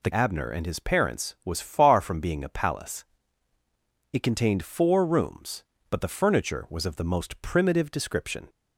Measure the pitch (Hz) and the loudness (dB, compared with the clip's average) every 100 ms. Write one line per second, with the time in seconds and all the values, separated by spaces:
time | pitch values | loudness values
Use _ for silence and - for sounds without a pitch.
0 | - 98 - 80 60 71 87 85 - 180 | -2 0 0 0 -4 -4 -6 -6 -2 0
1 | 92 57 - - - 85 - - 147 113 | 0 -2 -10 -8 -6 -6 -6 4 6 6
2 | - 85 85 76 67 - 90 57 - - | 4 -4 -2 -4 -6 -2 -2 -2 -8 -14
3 | _ _ _ _ _ _ _ _ _ _ | _ _ _ _ _ _ _ _ _ _
4 | _ 127 127 110 113 98 - - 170 190 | _ -2 0 2 2 2 -2 0 4 4
5 | 175 165 82 50 - - _ _ _ 87 | 4 2 0 -6 -14 -14 _ _ _ -4
6 | 92 - 196 160 - 67 - 80 90 80 | -4 0 4 4 0 -8 -6 -4 -4 -2
7 | 85 90 - - - 175 185 170 147 147 | -2 -2 -4 -12 0 2 4 2 0 -4
8 | - - - - - _ _ | -2 -4 -4 -10 -12 _ _